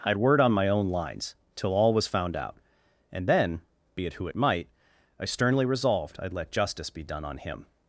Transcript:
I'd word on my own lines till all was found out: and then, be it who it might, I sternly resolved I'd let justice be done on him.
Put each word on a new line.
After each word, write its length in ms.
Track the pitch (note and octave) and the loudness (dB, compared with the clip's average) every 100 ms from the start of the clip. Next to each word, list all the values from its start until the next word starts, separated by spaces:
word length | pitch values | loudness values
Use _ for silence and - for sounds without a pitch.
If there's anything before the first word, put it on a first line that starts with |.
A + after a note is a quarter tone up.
I'd 140 | G#2 G2+ | 0 2
word 240 | B2 C#3+ | 4 6
on 100 | B2+ | 6
my 160 | G2+ G2 | 4 4
own 220 | G2+ G2 | 2 2
lines 460 | F2 D#2 G1+ - - _ | -2 -4 -8 -12 -12 _
till 180 | - G2+ | -4 0
all 200 | F#2+ A2+ | 4 4
was 140 | A2 - | 4 0
found 280 | G2 F2+ | -2 -2
out: 220 | D#2+ A1 - _ _ _ _ _ | -4 -8 -12 _ _ _ _ _
and 160 | F#2 F#2 | -4 2
then, 340 | F3 G2 E2 _ _ _ | 2 2 -2 _ _ _
be 120 | - F2 | -6 -6
it 80 | |
who 140 | - E2+ | -6 -8
it 100 | G2+ | -2
might, 340 | C#3 F2+ E2+ _ _ _ _ _ | 0 0 -4 _ _ _ _ _
I 60 | G2 | -8
sternly 400 | - B2 C3+ B2+ | 0 2 2 0
resolved 520 | C3 C3 G2 D2+ - | 0 0 0 -4 -10
I'd 140 | F#2 | -8
let 180 | F2+ D#2+ | -8 -4
justice 380 | - G2+ - D#2 | -2 -2 -4 -10
be 140 | E2 | -12
done 200 | D2+ D2+ | -10 -8
on 140 | D2 | -8
him. 320 | C2+ F2 A#1 - _ | -10 -10 -12 -14 _